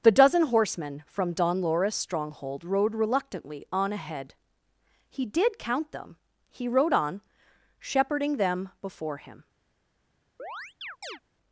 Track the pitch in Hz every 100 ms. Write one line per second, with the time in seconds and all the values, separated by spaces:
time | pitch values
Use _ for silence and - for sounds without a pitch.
0 | 233 214 277 339 294 226 214 - 147 143
1 | - - 175 170 170 185 175 165 202 -
2 | - 160 151 147 135 139 170 196 214 220
3 | 220 262 - 185 - 151 - 190 196 202
4 | 151 151 139 _ _ _ _ _ _ _
5 | _ - 233 320 440 392 233 254 311 -
6 | - 165 _ _ _ - 247 254 311 190
7 | 147 196 _ _ _ _ _ _ - 269
8 | 269 294 294 277 190 180 190 _ 190 -
9 | 156 143 - 104 _ _ _ _ _ _
10 | _ _ _ _ 640 784 - _ 1077 -
11 | 679 359 _ _ _